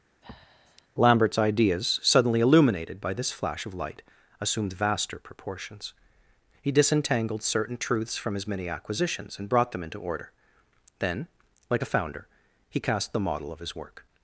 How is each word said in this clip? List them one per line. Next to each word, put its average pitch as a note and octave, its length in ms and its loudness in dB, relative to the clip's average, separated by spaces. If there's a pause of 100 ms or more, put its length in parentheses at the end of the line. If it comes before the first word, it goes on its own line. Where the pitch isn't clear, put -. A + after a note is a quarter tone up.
(960)
Lambert's A#2 400 6
ideas, G#2+ 640 2
suddenly A#2 400 4
illuminated A2+ 580 6
by F#2+ 140 -4
this - 180 -4
flash - 340 -6
of F#2+ 100 -10
light, D2+ 260 -8 (400)
assumed G#2 320 -2
vaster G#2 460 -2
proportions; - 760 -12 (680)
he C#3+ 100 0
disentangled B2+ 720 2
certain A2+ 340 -2
truths A2 400 -2
from G#2+ 160 -4
his G2+ 140 -4
many F#2+ 200 -4
acquisitions F2 720 -4
and G2+ 80 -6
brought A#2+ 240 2
them F2+ 120 -6
into D#2+ 160 -8
order; E2+ 320 -6 (680)
then, G2 280 -2 (420)
like A#2+ 140 0
a B2+ 40 -2
founder, D#2 420 -4 (420)
he C#3+ 100 -4
cast - 340 -2
the A#2 60 -2
model D2+ 320 -2
of D#2 80 -10
his E2+ 160 -10
work. - 300 -14 (180)